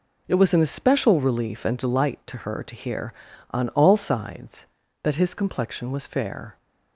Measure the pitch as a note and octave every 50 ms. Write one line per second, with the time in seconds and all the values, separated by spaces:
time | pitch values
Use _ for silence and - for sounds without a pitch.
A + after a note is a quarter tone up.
0 | _ _ _ _ _ - F3+ F#3 F#3+ F#3 - E3 D#3+ D3 - - _ C4 C#4 C#4
1 | - A#3 F#3+ D3+ C3 C3+ A#2+ A#2 A#2 A2 G#2+ - - F#2+ B2+ A#2+ - B2 B2 C3
2 | C#3+ C#3+ - _ _ - - A#2+ - A2+ G#2+ G#2+ A2 - A#2+ - - B2+ A2+ -
3 | F#2+ A2+ _ - - - - - - _ - B2 B2+ A#2 - C#3+ D3 F3 G#3 G#3+
4 | - - C3 A2 G#2 G2 - - - A2+ - - - _ _ _ _ _ _ _
5 | - D3+ C#3 D3 F3+ F3 - - G3 F#3+ - - A#2 - - - A#2+ B2+ C3+ C#3+
6 | - - - C#3+ A2+ G2+ - - - A2 - _ _ _ _ _ _ _ _